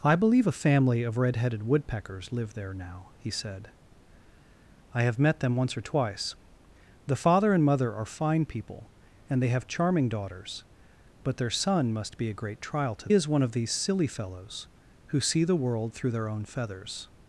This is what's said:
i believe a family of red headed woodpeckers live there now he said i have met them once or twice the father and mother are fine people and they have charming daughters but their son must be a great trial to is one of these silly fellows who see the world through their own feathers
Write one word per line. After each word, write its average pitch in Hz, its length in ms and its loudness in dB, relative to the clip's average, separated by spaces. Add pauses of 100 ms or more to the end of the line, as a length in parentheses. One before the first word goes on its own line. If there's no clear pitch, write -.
i 147 120 6
believe 220 320 4
a - 160 -2
family 131 400 6
of 117 140 -2
red 123 180 2
headed 117 260 -2
woodpeckers 107 680 -2
live 117 240 -6
there 98 180 -8
now 90 460 -12
he 113 100 -8
said 98 400 -10 (1300)
i 120 80 2
have 120 160 0
met 151 220 2
them 123 140 0
once 127 220 -2
or 120 40 -6
twice 110 520 -4 (720)
the 135 100 0
father 196 380 4
and 170 100 6
mother 131 300 4
are 110 120 -4
fine 156 420 0
people - 440 -10 (380)
and 127 140 2
they 127 60 2
have 123 180 -2
charming 170 420 2
daughters 98 540 -8 (600)
but 131 140 -2
their 120 140 -2
son 160 420 2
must 110 240 -6
be 113 120 -2
a 101 120 -8
great 107 200 -8
trial 139 340 -2
to - 180 -14
is 165 160 4
one 147 140 4
of 117 100 0
these 117 180 -2
silly 190 380 0
fellows 92 580 -10 (400)
who 107 140 0
see 165 240 2
the 180 120 2
world 117 380 -2
through 127 160 -2
their 110 180 -2
own 107 160 -4
feathers 101 640 -10 (200)